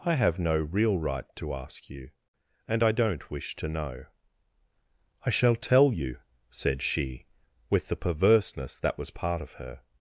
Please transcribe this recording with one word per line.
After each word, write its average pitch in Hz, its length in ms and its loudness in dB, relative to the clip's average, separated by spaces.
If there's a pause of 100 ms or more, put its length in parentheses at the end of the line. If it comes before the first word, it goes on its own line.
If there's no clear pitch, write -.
"I 170 120 0
have 95 240 2
no 82 180 2
real 92 400 2
right 69 280 -2 (100)
to 76 180 -6
ask - 360 -10
you, 67 200 -12 (560)
and 113 160 0
I 113 100 4
don't 107 380 0
wish - 260 -6
to 80 120 -4
know." 71 380 -4 (1200)
"I 127 40 2
shall 120 260 4
tell 131 360 6
you!" 69 260 -4 (300)
said 67 340 -2
she, 65 440 -4 (420)
with 95 200 0
the - 80 -2
perverseness 90 840 2
that - 180 -2
was 73 120 -6
part 85 320 -4
of 71 120 -12
her. 64 280 -12 (220)